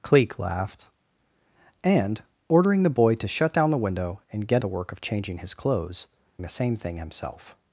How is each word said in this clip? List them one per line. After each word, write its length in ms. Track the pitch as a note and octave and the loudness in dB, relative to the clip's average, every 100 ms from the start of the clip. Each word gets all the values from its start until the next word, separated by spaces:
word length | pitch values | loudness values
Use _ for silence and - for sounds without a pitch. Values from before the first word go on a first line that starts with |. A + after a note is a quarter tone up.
Cleek 380 | - C#3+ A2+ - | 6 4 4 -4
laughed; 480 | F2+ F2+ F#2+ - - _ _ _ _ _ _ _ _ _ | -6 -4 -6 -10 -20 _ _ _ _ _ _ _ _ _
and, 380 | F3+ F#3+ G2 G#2+ - _ _ | 0 2 0 -6 -10 _ _
ordering 360 | D#3+ F#3+ G3 | 4 6 4
the 60 | F3+ | 2
boy 260 | A#2+ A2+ | 6 4
to 120 | A2+ G#2 | 4 -2
shut 260 | - D#3+ | 0 0
down 180 | E3 D#3 | 2 2
the 60 | D3 | 2
window 440 | G#2 F#2 F2+ G2 _ | -2 -2 -6 -8 _
and 160 | G#2+ G#2 | -8 0
get 160 | B2 | 0
the 80 | G2+ | 2
work 240 | F#2 F2+ | -6 -8
of 80 | - | -10
changing 380 | - G#2 G2 F2 | -6 -4 -4 -8
his 160 | F2 | -10
clothes, 520 | - C3+ A2+ F2 F2+ - _ _ - | -4 -2 -2 -4 -10 -16 _ _ -14
the 60 | F2 | -10
same 280 | - B2 A2 | -4 -2 -2
thing 220 | - E2+ | -6 -8
himself. 580 | D#2+ - C#2+ - - - _ | -10 -8 -10 -12 -20 -20 _